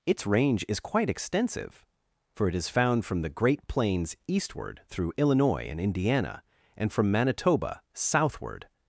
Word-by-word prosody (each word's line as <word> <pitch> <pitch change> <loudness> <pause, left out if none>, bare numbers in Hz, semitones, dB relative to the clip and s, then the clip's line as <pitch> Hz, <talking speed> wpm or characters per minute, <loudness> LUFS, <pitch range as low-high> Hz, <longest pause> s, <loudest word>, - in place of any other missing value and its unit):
Its - - +1
range 105 -1 +3
is 105 -2 -2
quite 215 0 0
extensive, 220 +7 -3 0.5
for 105 - +1
it 90 - -2
is 90 -2 -2
found 120 0 +2
from 90 -4 -2
the 80 - -4
Great 120 - +1
Plains 95 - -1
eastward 190 +3 -4
through 85 -2 -4
Illinois 140 -2 +3
and 80 - -8
Indiana 100 +8 0 0.3
and 110 +1 -2
from 105 -1 +2
Manitoba 130 - +1
southward. - - 0
110 Hz, 150 wpm, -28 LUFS, 95-140 Hz, 0.5 s, range